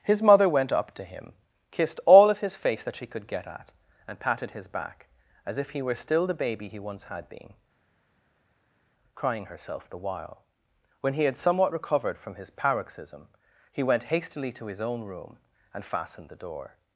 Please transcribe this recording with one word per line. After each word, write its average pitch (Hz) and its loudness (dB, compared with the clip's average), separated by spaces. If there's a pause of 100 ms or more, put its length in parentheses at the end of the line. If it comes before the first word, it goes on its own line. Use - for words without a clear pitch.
His 208 2
mother 202 10
went 135 2
up - 0
to 98 -10
him, 90 -14 (360)
kissed - -2
all 196 12
of 208 0
his 196 -6
face 113 -2
that 117 -8
she - -12
could 107 -12
get 92 -6
at, - -14 (340)
and 98 -12
patted 117 -2
his 95 -12
back - -10 (380)
as 110 -6
if 139 -6
he 143 -6
were 127 -2
still 160 0
the 180 -4
baby 113 -4
he 101 -12
once 101 -10
had 85 -10
been, - -18 (1600)
crying 113 -2
herself - -12
the 87 -12
while. 92 -8 (580)
When 135 0
he 151 0
had 135 2
somewhat 175 2
recovered 147 -2
from 98 -14
his 98 -14
paroxysm 90 -4 (440)
he 143 -4
went 123 0
hastily 151 -4
to 117 -12
his 101 -8
own 117 -6
room 92 -12 (360)
and 101 -12
fastened 82 -8
the 87 -16
door. 76 -12 (200)